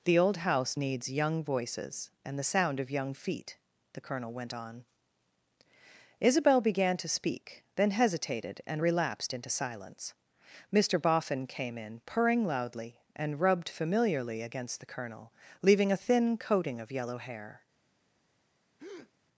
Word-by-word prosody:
"The 175 -1 +5
old 185 +3 +5
house 150 -6 0
needs 130 -3 -3
young 155 +3 0
voices 130 -5 -4
and 140 +1 -7
the 140 - -3
sound 170 -5 +2
of 135 0 -4
young 135 -1 -2
feet," 135 - -7 0.4
the - - -10
Colonel 125 -4 -6
went 120 0 -8
on. 115 +1 -11 1.4
Isabel 265 +2 +7
began 190 -5 +2
to 165 - -6
speak, - - -3
then 205 +2 +4
hesitated 195 - 0
and 155 0 -4
relapsed 170 -4 +1
into 125 -1 -8
silence. 115 -9 -5 0.6
Mister 200 -3 +5
Boffin 160 -4 +1
came 125 -2 -6
in, 110 +1 -11
purring 235 0 +3
loudly, 120 - -5
and 150 -1 -4
rubbed 185 -2 +3
familiarly 160 - 0
against 120 +1 -7
the - - -16
Colonel, 115 -2 -10 0.3
leaving 200 +1 +7
a 195 0 -1
thin 235 -2 +4
coating 170 - 0
of 115 +3 -12
yellow 125 -2 -4
hair. 120 -4 -12
145 Hz, 140 wpm, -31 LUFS, 125-185 Hz, 1.4 s, Isabel